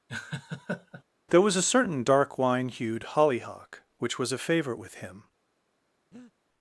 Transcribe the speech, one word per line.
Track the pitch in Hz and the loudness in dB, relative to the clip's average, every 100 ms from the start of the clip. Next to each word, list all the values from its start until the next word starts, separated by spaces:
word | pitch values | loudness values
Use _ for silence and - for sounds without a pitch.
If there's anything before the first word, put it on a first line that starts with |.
| _ 131 - 135 - 147 - - _ - _ _ _ | _ -12 -8 -12 -10 -14 -10 -10 _ -20 _ _ _
There | 170 | 6
was | 208 185 | 6 2
a | |
certain | - 254 220 139 | 2 2 2 0
dark | 120 139 139 - | 4 4 4 0
wine | 127 127 127 | 2 2 -2
hued | - 117 113 | -4 -6 -4
hollyhock | - - 151 120 107 95 - - _ _ | -2 2 4 2 -6 -14 -18 -20 _ _
which | 120 - | -4 -2
was | 120 | -4
a | 127 | -2
favourite | - 165 135 113 | 0 0 0 -8
with | 107 - | -12 -14
him. | 101 95 - _ _ _ _ _ _ _ _ 233 247 _ _ _ | -16 -16 -20 _ _ _ _ _ _ _ _ -20 -20 _ _ _